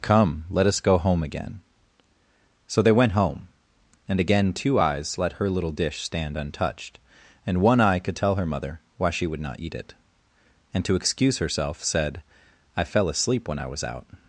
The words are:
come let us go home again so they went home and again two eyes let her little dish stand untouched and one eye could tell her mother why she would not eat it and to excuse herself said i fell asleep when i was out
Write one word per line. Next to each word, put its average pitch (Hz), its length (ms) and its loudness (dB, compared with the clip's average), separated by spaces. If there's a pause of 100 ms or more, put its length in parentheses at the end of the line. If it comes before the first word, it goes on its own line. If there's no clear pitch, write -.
come 82 480 4
let 92 180 2
us 101 120 0
go 95 180 4
home 87 260 2
again 80 380 -8 (1040)
so - 140 0
they 110 100 6
went 113 220 4
home 92 340 0 (600)
and 95 120 0
again 98 340 2
two 131 260 0
eyes 76 400 0
let 87 160 -2
her 101 160 -2
little 87 220 -2
dish 78 300 -4
stand 78 360 -6
untouched - 600 -6 (480)
and 90 160 0
one 120 180 6
eye 95 200 4
could - 160 -6
tell 98 200 0
her 95 100 -2
mother 71 340 -6 (180)
why 90 120 0
she 87 160 -4
would 78 140 -4
not 69 200 -8
eat 82 140 -8
it - 200 -12 (800)
and 92 120 0
to 95 100 2
excuse 131 420 0
herself 76 460 -4
said 78 380 -2 (540)
i 87 80 -2
fell 98 260 0
asleep 120 380 -2
when 73 100 -4
i 67 80 -8
was 67 180 -8
out 60 220 -10 (240)